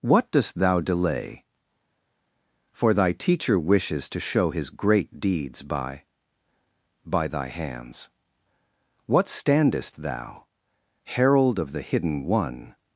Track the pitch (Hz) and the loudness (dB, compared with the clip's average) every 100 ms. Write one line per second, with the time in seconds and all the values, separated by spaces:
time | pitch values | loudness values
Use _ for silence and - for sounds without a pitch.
0 | 120 190 - 151 - 85 92 90 85 87 | 4 2 4 0 0 0 2 2 0 0
1 | 87 65 50 57 _ _ _ _ _ _ | 0 -2 -6 -16 _ _ _ _ _ _
2 | _ _ _ _ _ _ _ _ 117 98 | _ _ _ _ _ _ _ _ 2 4
3 | 92 90 - 175 - 95 80 98 - 76 | 2 2 0 0 2 0 4 2 2 -6
4 | - 90 - 113 87 82 69 - 101 107 | -6 -8 -2 0 0 -2 -8 -4 2 2
5 | - 73 98 87 69 - 69 73 65 69 | 0 -4 -2 -2 -4 -10 -6 -6 -6 -12
6 | _ _ _ _ _ _ _ _ _ _ | _ _ _ _ _ _ _ _ _ _
7 | 80 85 78 73 65 78 76 62 62 - | -4 -4 -2 -4 -6 -8 -8 -8 -14 -18
8 | - _ _ _ _ _ _ _ _ _ | -20 _ _ _ _ _ _ _ _ _
9 | - 135 196 - - 143 147 71 - - | 0 0 0 -4 2 4 4 2 -6 -8
10 | 73 62 58 - _ _ _ _ _ _ | -8 -6 -10 -18 _ _ _ _ _ _
11 | - - 131 139 131 95 73 73 67 - | -10 0 4 4 4 0 -4 -6 -2 -2
12 | 82 73 69 107 73 62 57 _ _ | 0 -2 0 0 -2 -6 -16 _ _